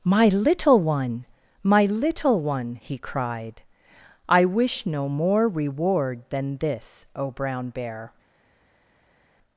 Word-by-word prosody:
"My 210 +4 +6
little 260 - +5
one! 130 - -2 0.3
My 205 +1 +5
little 240 - +1
one!" 125 -5 -4
he 135 +1 -9
cried. 115 -2 -7 0.7
"I 180 +1 +7
wish 240 +5 0
no 140 -5 -3
more 190 +10 +2
reward 145 - -2
than 140 0 -5
this, 140 -8 -5
O 135 -2 -5
Brown 130 -1 -5
Bear." 115 -2 -9
150 Hz, 115 wpm, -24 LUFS, 125-200 Hz, 0.7 s, I